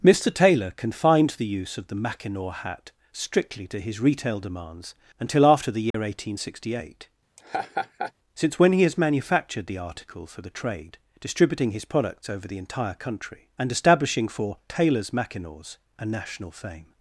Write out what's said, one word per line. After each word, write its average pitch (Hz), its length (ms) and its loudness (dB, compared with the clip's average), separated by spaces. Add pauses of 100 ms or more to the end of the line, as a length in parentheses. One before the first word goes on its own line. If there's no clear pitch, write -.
Mister 190 280 6
Taylor 147 400 4
confined 156 600 4
the - 140 -6
use 98 320 -6
of 98 80 -12
the - 100 -10
"Mackinaw" 101 580 -6
hat - 360 -10 (220)
strictly - 560 -4
to 104 120 -8
his 101 200 -8
retail 123 400 0
demands 87 560 -12 (240)
until 139 260 4
after 147 240 6
the 110 120 -4
year 110 200 -2
eighteen 104 380 -6
sixty - 320 -10
eight, - 400 -10 (1300)
since - 240 -2
when 180 140 8
he 185 80 4
has 165 160 4
manufactured 147 720 0
the 98 100 -8
article 87 480 -12
for - 160 -16
the 90 160 -16
trade, 85 400 -8 (240)
distributing 143 520 2
his 107 120 -8
products 113 460 -4
over 98 180 -10
the 95 100 -8
entire 95 360 -8
country, - 520 -12 (120)
and 127 120 -2
establishing 143 560 4
for 104 300 -6 (120)
"Taylor's 143 420 0
Mackinaws" 85 680 -8 (220)
a 110 80 -8
national 101 440 -8
fame. 82 360 -14 (140)